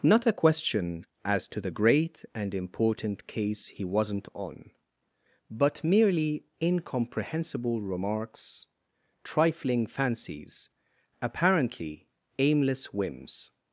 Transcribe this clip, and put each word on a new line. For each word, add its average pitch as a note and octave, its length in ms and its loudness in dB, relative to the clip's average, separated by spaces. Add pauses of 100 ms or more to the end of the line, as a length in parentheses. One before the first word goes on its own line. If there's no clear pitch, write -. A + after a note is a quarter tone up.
Not G3+ 220 6
a A3+ 80 4
question F2+ 720 0 (180)
as G2 260 0
to G#2+ 120 -4
the F#2+ 80 -4
great B2 580 2 (100)
and G2+ 200 -4
important G#2 720 -2
case G#2+ 400 -4
he - 160 -10
wasn't G2+ 500 0
on, F2+ 380 -10 (800)
but C3+ 320 0
merely E3+ 640 2 (180)
incomprehensible B2 1160 -2
remarks, G2+ 880 -4 (580)
trifling B2+ 600 2
fancies, A2+ 840 -4 (500)
apparently A#2+ 840 0 (320)
aimless C#3 540 2
whims! D2+ 580 -6 (220)